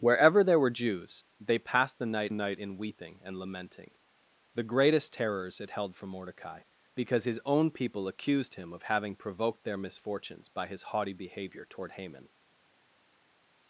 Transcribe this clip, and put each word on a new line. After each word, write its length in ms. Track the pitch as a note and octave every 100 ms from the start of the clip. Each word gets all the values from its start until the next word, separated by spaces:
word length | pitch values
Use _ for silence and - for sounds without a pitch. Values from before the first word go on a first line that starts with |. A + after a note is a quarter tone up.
Wherever 420 | A#2+ A#2+ D#3 G3
there 160 | F#3 E3
were 120 | C3
Jews, 540 | A#2 A#2+ F#2 F2+ - _ _
they 200 | G#2 A2+
passed 400 | - B2 C3 -
the 80 | A#2
night 260 | A2 G#2+
night 280 | G#2 G2+ G2
in 180 | G2+ F#2+
weeping 440 | G#2+ G#2 E2 F#2
and 140 | F2 F#2+
lamenting. 520 | F#2+ F#2 F2+ - - _ _ _ _ _ _
The 80 | -
greatest 500 | A2+ B2 C#3+ D#3 -
terrors 480 | - A2+ G2+ F#2 -
it 80 | G2+
held 260 | - G2+
for 120 | F2+ G2
Mordecai, 540 | F#2 F2+ - E2+ E2 _ _ _
because 300 | - A#2+ A#2+
his 140 | A#2+ A2+
own 260 | - D3 D#3+
people 380 | - A#2+ G#2 F#2+
accused 460 | - - C#3+ B2+
him 180 | - E2+
of 120 | E2+
having 320 | - G#2+ G#2 G2
provoked 480 | G#2+ F#2 A2+ -
their 120 | A2+ G2+
misfortunes 720 | G2 - G#2+ G2+ - D#2+ -
by 180 | - F2+
his 140 | F#2+
haughty 320 | - G#2+ G2+
behavior 540 | F#2 F#2 - F#2+ - F2
toward 220 | - F2+
Haman. 380 | - F2+ C#2 B1 _ _ _ _ _ _ _ _ _ _ _ _ _